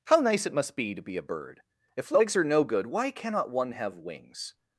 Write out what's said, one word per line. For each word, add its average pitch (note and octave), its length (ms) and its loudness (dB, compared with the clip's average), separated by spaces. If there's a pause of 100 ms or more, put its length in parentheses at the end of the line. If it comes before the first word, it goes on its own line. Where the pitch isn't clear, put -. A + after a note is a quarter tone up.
"How E4 140 6
nice A3+ 260 2
it - 80 -4
must - 220 0
be G#2 200 -4
to - 60 -10
be G2 160 -6
a E2+ 40 -2
bird! C#2+ 400 -10 (340)
If - 160 -6
legs G#3 260 4
are E3+ 80 4
no D3+ 200 4
good, G#2+ 220 0
why A3 260 -4
cannot G#3+ 380 -4
one B2+ 220 -2
have G2+ 260 -6
wings? D#2 560 -14 (240)